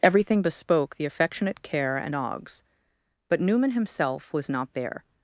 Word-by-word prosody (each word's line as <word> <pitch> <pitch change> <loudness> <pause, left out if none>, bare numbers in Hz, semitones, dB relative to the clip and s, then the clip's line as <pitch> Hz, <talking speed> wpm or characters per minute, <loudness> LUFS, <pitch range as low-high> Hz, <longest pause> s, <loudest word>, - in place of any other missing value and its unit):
Everything 205 +2 +7
bespoke 165 -4 +1
the 150 - -3
affectionate 165 +7 -1
care 140 -5 -1
and 140 +1 -4
Noggs, 140 -2 -5 0.7
but 170 - +3
Newman 230 +10 +3
himself 205 - -2
was 145 -2 -3
not 130 -1 -3
there. 125 -2 -6
165 Hz, 150 wpm, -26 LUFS, 135-200 Hz, 0.7 s, Everything